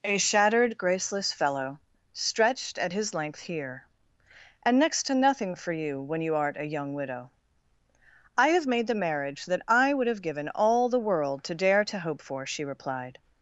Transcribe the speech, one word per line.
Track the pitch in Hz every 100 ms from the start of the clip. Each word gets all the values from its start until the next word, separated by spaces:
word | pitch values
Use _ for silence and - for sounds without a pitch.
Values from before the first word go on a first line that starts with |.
'A | 202 202
shattered | - 208 208 233 240 214
graceless | 180 185 - 196 190
fellow, | - 147 139 135 143 _ _ _
stretched | - - - 226 262 - -
at | 180
his | 185 214
length | 170 151 147
here, | - 165 135 127 _ _ _ _ _ - - _
and | 240 254
next | 311 -
to | -
nothing | 262 269 269 196
for | 175 -
you | 160 151 135
when | 139 160
you | 160
art | 151 147
a | 151
young | 151 151 143
widow.' | 143 135 123 127 _ _ _ _ _ _ _ _ _ _ -
'I | 277
have | 349 277
made | 240 226
the |
marriage | 214 170 147 139 139
that | - 180 -
I | 233 269
would | 277 240
have | 214
given | 170 147 147
all | - 214 240 247
the | 247
world | 214 170 143 139 -
to | 165
dare | 190 196 208
to | 202
hope | 165 147
for,' | - 135 131
she | -
replied. | 143 131 143 131 127 123 _ _